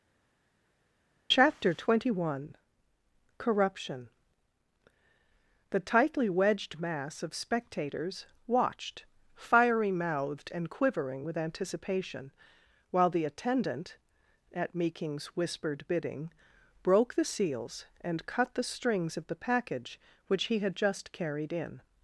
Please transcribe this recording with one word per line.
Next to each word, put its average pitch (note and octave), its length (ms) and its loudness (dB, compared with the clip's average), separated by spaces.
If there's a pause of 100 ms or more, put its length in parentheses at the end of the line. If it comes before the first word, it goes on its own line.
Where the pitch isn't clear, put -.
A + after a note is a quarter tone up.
(1400)
CHAPTER B3+ 380 6
twenty G#3+ 560 2
one C#3+ 280 -6 (800)
CORRUPTION F#3+ 720 0 (1600)
The G3 100 0
tightly A#3+ 480 2
wedged G3 520 2
mass D#3+ 420 -4
of D#3+ 140 -8
spectators D#3+ 920 -4 (220)
watched, - 580 -2 (300)
fiery A#3 560 4
mouthed D3 640 -2
and E3+ 160 -4
quivering C#3 560 0
with E3 120 -4
anticipation, E3 920 -4 (600)
while F3+ 180 6
the E3 160 2
attendant, F3 720 -2 (560)
at F3 200 -4
Meeking's E3 600 -2
whispered D#3 540 -2
bidding, D#3+ 420 -2 (500)
broke G3+ 340 4
the E4 100 2
seals C3 640 -4 (120)
and E3+ 260 -4
cut - 300 -2
the B3+ 100 -2
strings G3 540 -2
of D#3+ 80 -8
the - 160 -8
package A#3+ 580 -4 (280)
which F#3+ 160 0
he A3+ 160 0
had F#3+ 160 0
just - 360 -2
carried D3+ 400 -4
in. D#3 300 -6 (220)